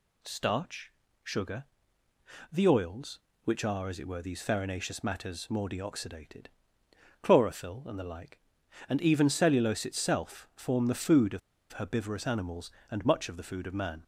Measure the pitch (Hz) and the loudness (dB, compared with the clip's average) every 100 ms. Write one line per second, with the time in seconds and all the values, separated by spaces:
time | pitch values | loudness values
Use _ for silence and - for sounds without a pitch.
0 | _ _ - - 104 110 180 - - _ | _ _ -14 -4 0 0 -2 -14 -16 _
1 | _ _ - 107 95 104 - _ _ _ | _ _ -4 -4 -4 -8 -12 _ _ _
2 | _ _ _ - - 160 196 123 85 104 | _ _ _ -20 -6 2 6 6 4 -8
3 | 143 - _ _ - 113 113 98 95 85 | -12 -16 _ _ -2 0 0 -2 -4 -6
4 | 80 87 90 87 - 104 95 92 - 98 | -8 -6 -6 -6 0 0 0 -4 -6 -6
5 | 110 98 98 85 - 107 98 92 101 - | -4 -4 -8 -10 -4 -4 -2 -4 -6 -8
6 | - 82 73 - - _ _ _ _ _ | -10 -12 -16 -20 -20 _ _ _ _ _
7 | - _ - 165 104 - 90 104 143 101 | -20 _ 6 8 6 -2 -10 -12 -10 -10
8 | 90 82 98 - _ _ _ - - 135 | -8 -10 -14 -20 _ _ _ -20 -4 2
9 | 165 151 143 - 170 135 113 107 - - | 4 6 4 6 4 6 2 0 -4 -4
10 | - 127 82 - - - - 127 120 117 | 0 0 -2 -14 -20 -10 -2 2 2 0
11 | - 156 104 92 _ _ _ - 101 117 | 6 6 6 0 _ _ _ -8 -2 -2
12 | 104 104 139 117 90 85 - - _ 107 | -2 -4 -2 -2 -4 -8 -12 -18 _ -2
13 | 107 165 - 90 - 92 90 98 92 80 | 2 2 -2 -10 -8 -8 -6 -4 -6 -8